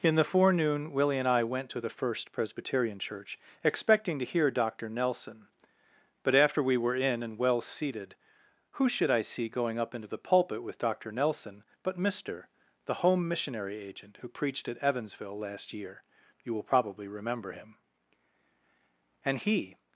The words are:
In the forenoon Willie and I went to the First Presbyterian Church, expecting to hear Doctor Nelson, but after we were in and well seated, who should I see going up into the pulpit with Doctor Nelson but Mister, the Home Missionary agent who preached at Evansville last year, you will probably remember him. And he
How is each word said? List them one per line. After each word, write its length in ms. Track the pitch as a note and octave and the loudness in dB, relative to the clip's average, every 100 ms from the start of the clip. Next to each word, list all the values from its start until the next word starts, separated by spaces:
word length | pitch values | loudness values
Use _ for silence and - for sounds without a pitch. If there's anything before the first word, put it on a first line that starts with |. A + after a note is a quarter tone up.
In 120 | E3+ | 4
the 80 | D#3 | 4
forenoon 680 | D3+ F#3 F#3 F3 D3+ D3 D#3 | 4 6 6 6 2 0 -2
Willie 280 | C#3 C#3+ C3+ | 2 2 2
and 80 | B2+ | 4
I 160 | B2 | 4
went 260 | A#2 B2+ C3 | 2 -2 -4
to 100 | B2 | -6
the 100 | A2+ | -6
First 420 | - B2+ A2+ - | -2 -2 -2 -6
Presbyterian 680 | - A2 - - C3 A#2 G2 | -4 -4 -4 -2 0 0 -4
Church, 400 | - G2+ G#2 - - - | -10 -10 -12 -16 -16 -2
expecting 560 | D#3+ - - G#3+ G3+ D3 | 0 0 4 4 4 -4
to 60 | |
hear 260 | B2+ E3+ D3 | -2 2 2
Doctor 380 | A#2+ A2+ - A2+ | 2 -2 -2 -6
Nelson, 600 | A2+ B2+ A#2+ - A2 G#2 _ _ _ _ _ _ _ | 0 0 -2 -10 -16 -20 _ _ _ _ _ _ _
but 100 | - | 4
after 280 | C3 D3 - | 6 6 4
we 160 | C3 B2+ | 2 2
were 180 | A#2+ B2+ | 2 0
in 260 | C3 A#2+ | 0 0
and 160 | A#2 G#2+ | -4 0
well 220 | B2+ A#2+ | 2 2
seated, 560 | - - D3 A2+ F#2+ - _ _ _ _ _ | -2 -6 -4 -6 -10 -16 _ _ _ _ _
who 160 | - C4 | 0 0
should 220 | - D#3 | 2 2
I 100 | A#2+ | 2
see 300 | A2 - A2+ | 2 -4 -4
going 280 | B2 A#2+ A2+ | -2 -2 0
up 160 | A#2 | -4
into 140 | A#2+ G#2+ | -4 -8
the 80 | A2 | -10
pulpit 460 | - F#3 F3+ G#2+ | 4 4 4 -4
with 160 | A#2 - | -6 -2
Doctor 340 | A#2 G#2+ A2+ | -2 -2 -6
Nelson 520 | A2 D3+ D3 G#2+ G2+ _ _ | 0 0 0 -8 -14 _ _
but 160 | F#3 F3+ | -6 0
Mister, 500 | G3 - - F2 - _ _ _ - | -2 -2 -8 -10 -12 _ _ _ -6
the 180 | B2 | 2
Home 240 | F3+ F#3 E3+ | 4 4 0
Missionary 480 | E3+ - A#2 G2 G#2 | -2 -4 -6 -6 -6
agent 400 | G2 - G#2 - | -10 -12 -18 -14
who 60 | A#2+ | -14
preached 400 | - C#3+ C3 - | -4 -4 -2 -8
at 80 | A#2+ | 0
Evansville 600 | C#3 B2+ A2 - G2+ G#2 | 0 0 -6 -10 -10 -6
last 360 | G#2 G2+ - | -6 -8 -10
year, 280 | G#2+ F#2+ G2 _ _ _ _ | -10 -10 -12 _ _ _ _
you 100 | B2 | -6
will 80 | A2 | -6
probably 460 | - C3 A2 G2 G2+ | 2 2 2 -8 -10
remember 440 | G#2 A2 A#2+ G2 | -6 -4 -4 -6
him. 240 | F2 A2 - _ _ _ _ _ _ _ _ _ _ _ _ _ _ | -12 -16 -20 _ _ _ _ _ _ _ _ _ _ _ _ _ _
And 140 | C3+ | -4
he 440 | C3 G3+ A3 F#2+ - _ | -2 0 -2 -2 -14 _